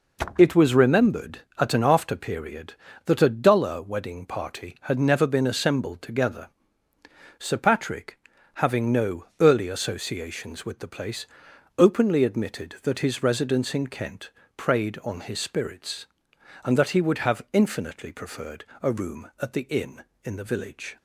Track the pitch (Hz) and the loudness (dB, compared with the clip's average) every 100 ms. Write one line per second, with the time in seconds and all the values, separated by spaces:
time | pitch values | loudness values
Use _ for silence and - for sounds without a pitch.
0 | _ _ - - 175 170 147 127 127 180 | _ _ -6 4 6 8 6 6 6 6
1 | 233 95 - - _ - 135 120 123 156 | 4 2 -8 -16 _ -4 0 2 4 4
2 | - 95 - 82 78 76 82 - - - | 2 -8 -6 -8 -8 -12 -16 -20 -20 -12
3 | - 151 139 113 185 202 104 85 98 104 | -2 4 4 6 6 6 2 -6 -6 -8
4 | 92 87 90 - 80 - 87 - - 131 | -8 -12 -10 -8 -8 -10 -16 -16 -4 0
5 | 139 143 151 131 131 117 156 139 101 87 | 2 4 2 2 0 0 0 0 -4 -10
6 | - 117 123 76 - _ _ _ _ _ | -6 -2 -2 -4 -20 _ _ _ _ _
7 | - _ - _ - 131 202 220 - - | -20 _ -20 _ -6 0 2 2 -2 -10
8 | - _ _ _ _ - 143 123 117 123 | -12 _ _ _ _ -2 0 0 2 2
9 | 107 87 - _ 160 123 90 95 - 90 | 0 -4 -12 _ 6 6 0 -6 -6 -6
10 | - 95 85 - 82 80 113 - - - | -8 -8 -10 -12 -12 -12 -12 -10 -12 -10
11 | 98 117 - - - - _ - 185 - | -8 -8 -14 -20 -20 -20 _ 6 6 6
12 | 226 156 120 113 98 - 85 - - 127 | 2 4 2 2 -4 -8 -14 -6 -6 -2
13 | 139 123 127 120 131 127 127 143 139 - | -4 0 0 0 0 0 0 -4 -6 -8
14 | 98 101 - _ _ - - 120 107 107 | -12 -12 -20 _ _ -6 0 0 0 -6
15 | 120 90 - 110 - 165 101 92 - - | -10 -10 -10 -8 -6 -6 -6 -10 -14 -14
16 | - _ _ _ - - - 127 143 185 | -16 _ _ _ -20 -8 0 2 2 2
17 | 160 156 127 117 - 196 208 - 80 - | 0 0 -2 -2 0 2 2 -2 -8 -12
18 | 82 - - - 78 76 - - 139 113 | -16 -12 -14 -12 -12 -14 -18 -6 -4 -4
19 | 90 76 78 _ 135 147 131 135 69 - | -6 -10 -18 _ -8 -8 -4 -4 -6 -14
20 | - _ - 98 101 113 - - - - | -20 _ -12 -10 -6 -6 -8 -14 -18 -16